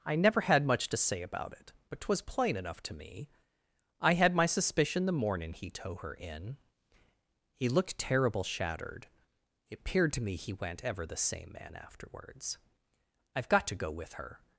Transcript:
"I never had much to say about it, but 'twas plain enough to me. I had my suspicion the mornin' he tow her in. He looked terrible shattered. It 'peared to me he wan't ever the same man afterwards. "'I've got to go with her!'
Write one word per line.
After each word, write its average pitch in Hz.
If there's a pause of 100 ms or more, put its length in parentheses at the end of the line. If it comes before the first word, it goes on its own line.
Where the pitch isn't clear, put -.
"I 151
never 208
had 147
much 127
to 117
say -
about -
it, - (160)
but -
'twas 196
plain 220
enough 90
to -
me. - (720)
I 165
had 180
my 170
suspicion 180
the 185
mornin' 98
he -
tow 90
her -
in. 87 (960)
He 127
looked 156
terrible 123
shattered. - (640)
It -
'peared 175
to 123
me 98
he 98
wan't 87
ever 92
the -
same -
man -
afterwards. - (800)
"'I've 131
got 196
to 104
go 80
with 80
her!' - (160)